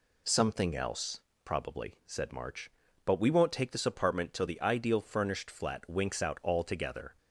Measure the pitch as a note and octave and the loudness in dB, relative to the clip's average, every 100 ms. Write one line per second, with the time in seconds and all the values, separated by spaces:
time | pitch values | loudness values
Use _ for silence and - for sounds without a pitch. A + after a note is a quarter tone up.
0 | _ _ - - A2 G#2+ F2+ C#2 B1 G#1+ | _ _ 0 4 4 2 0 0 -4 -4
1 | - - _ _ - D2+ C#2 C#2 A1+ - | -8 -10 _ _ -4 -4 -2 -8 -10 -12
2 | - - D2 B1+ A#1+ - - _ _ _ | -10 -6 -6 -6 -10 -10 -16 _ _ _
3 | - F#2 A2+ E3+ E3+ - C3 - B2 - | 2 4 6 6 4 2 -4 -2 -2 2
4 | F#2 F2 E2+ - F2+ E2 G2+ A#2+ A#2 A2 | 2 2 -4 -2 -2 0 0 2 2 0
5 | - A2 G2+ F#2+ - - D#2 C2+ - E2+ | 0 -2 0 -2 -6 -6 -4 -4 -4 0
6 | G2 - E2 D2+ F2 F2 E2+ E2+ C#2+ B1+ | 0 0 -2 -2 0 0 0 -4 -4 -6
7 | - - _ | -12 -18 _